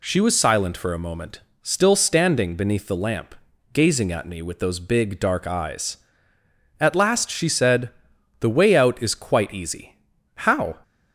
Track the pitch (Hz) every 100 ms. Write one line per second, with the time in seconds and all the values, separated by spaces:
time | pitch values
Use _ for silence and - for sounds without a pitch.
0 | - 180 226 - 123 110 92 87 92 85
1 | 85 82 82 - _ _ - - 190 196
2 | - 165 180 135 90 85 101 101 - 90
3 | 107 98 - - _ _ _ - 160 131
4 | 98 82 82 85 85 87 92 90 87 117
5 | 107 95 98 90 87 87 78 - - -
6 | _ _ _ _ _ _ _ _ 151 170
7 | 208 233 - - 160 - 127 123 120 _
8 | _ _ _ _ 113 120 208 170 127 120
9 | 110 - - 123 101 98 82 - - _
10 | _ _ _ - - 269 - - _ _
11 | _